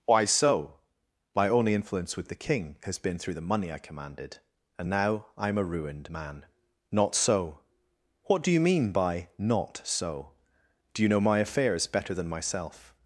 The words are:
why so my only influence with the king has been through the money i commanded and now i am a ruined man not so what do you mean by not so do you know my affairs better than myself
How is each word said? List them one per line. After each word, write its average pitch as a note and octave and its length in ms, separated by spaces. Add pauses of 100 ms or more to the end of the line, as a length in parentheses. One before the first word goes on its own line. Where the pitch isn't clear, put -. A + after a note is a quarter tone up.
why A2 200
so G#2 540 (560)
my G2+ 120
only A2 280
influence G2 420
with F2+ 100
the - 160
king E2+ 400
has F#2+ 140
been F2 220
through F2 160
the E2 140
money G2 220
i D#2 60
commanded C#2+ 600 (400)
and F2 100
now G2+ 380 (100)
i G#2 140
am G#2 80
a G2+ 60
ruined D2+ 460
man D2+ 380 (460)
not G#2 240
so F#2 460 (640)
what F#3 180
do F3+ 80
you E3 100
mean E3 300
by F2 380 (100)
not G#2+ 440
so D2 500 (600)
do - 80
you G#2+ 80
know G#2 120
my G#2 180
affairs G#2+ 480
better G2 260
than F2 160
myself E2 640 (120)